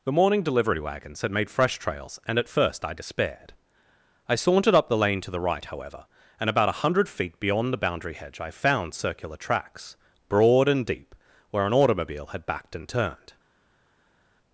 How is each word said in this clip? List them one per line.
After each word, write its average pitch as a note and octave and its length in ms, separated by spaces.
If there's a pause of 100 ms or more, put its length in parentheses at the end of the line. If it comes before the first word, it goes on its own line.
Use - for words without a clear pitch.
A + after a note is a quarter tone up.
The C#3 80
morning G3 300
delivery A#2+ 380
wagons D2+ 420
had A2 100
made G#2 160
fresh - 300
trails, C#2+ 480
and A2+ 140
at - 100
first - 340
I D#2 100
despaired. - 600 (720)
I A#2+ 60
sauntered F#3+ 400
up E3 160
the A#2 80
lane G2+ 240
to G2 100
the F2+ 80
right, E2+ 240
however, C#2+ 440 (320)
and A2 100
about G#2+ 200
a F#2+ 100
hundred F3+ 280
feet - 320
beyond G#2+ 320
the A#2 120
boundary E2+ 320
hedge D2 260
I D#2+ 80
found G2 460
circular E2 420
tracks, - 600 (300)
broad A#2+ 400
and C#3 200
deep, C#2+ 260 (380)
where G2+ 160
an G#2 60
automobile F2 540
had F2 200
backed - 280
and D#2+ 140
turned. G2+ 440 (1200)